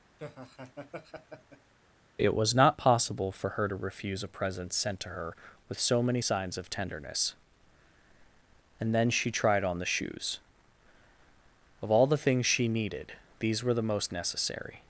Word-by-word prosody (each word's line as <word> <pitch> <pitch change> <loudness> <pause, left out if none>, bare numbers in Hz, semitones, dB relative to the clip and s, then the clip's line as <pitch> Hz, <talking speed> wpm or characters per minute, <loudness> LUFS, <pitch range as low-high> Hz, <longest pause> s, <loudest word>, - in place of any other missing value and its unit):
It - - +3
was 110 +2 +3
not 130 +1 +7
possible 120 -6 +2
for 95 0 -6
her 105 +3 -1
to 100 - -5
refuse 95 +1 -7
a 100 - -8
present 95 -1 -6
sent 100 -3 -1
to - - -7
her 85 -2 -9 0.4
with - - -8
so 120 -2 +3
many 125 0 +1
signs 95 -7 -1
of - - -9
tenderness. - - -3 1.5
And 110 +1 -1
then 115 +1 +3
she 115 +1 +2
tried 100 -2 +2
on 90 -2 -2
the 90 - -6
shoes. - - -2 1.4
Of 110 - -4
all 130 +5 +7
the 155 0 +3
things 130 -4 +1
she 120 -1 +4
needed 110 -4 -4 0.3
these 110 +2 -1
were 120 - +3
the 115 - -1
most 105 -3 -2
necessary. - - -3
110 Hz, 150 wpm, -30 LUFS, 95-120 Hz, 1.5 s, not